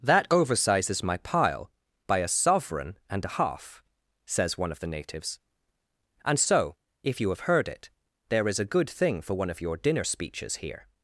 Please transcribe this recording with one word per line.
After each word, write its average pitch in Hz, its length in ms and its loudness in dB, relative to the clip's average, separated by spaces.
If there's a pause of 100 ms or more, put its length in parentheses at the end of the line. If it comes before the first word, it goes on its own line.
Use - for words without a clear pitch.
'That 165 300 4
oversizes 110 720 2
my 90 140 0
pile 95 540 0 (360)
by 95 120 4
a 87 80 0
sovereign 85 720 0 (120)
and 98 160 -2
a - 40 -8
half,' - 540 -4 (420)
says - 320 -2
one 87 140 -2
of 78 80 -8
the 90 80 -6
natives; 78 520 -8 (880)
and 143 140 2
so, 104 360 2 (280)
if 135 160 -2
you 104 100 2
have 90 120 -2
heard 165 260 2
it, - 220 -12 (400)
there 110 180 2
is 98 120 0
a 104 60 0
good 175 240 0
thing 127 320 0
for - 120 -6
one 92 160 -2
of 82 120 -8
your 82 160 -2
dinner 139 280 0
speeches - 520 -6
here." - 320 -12 (160)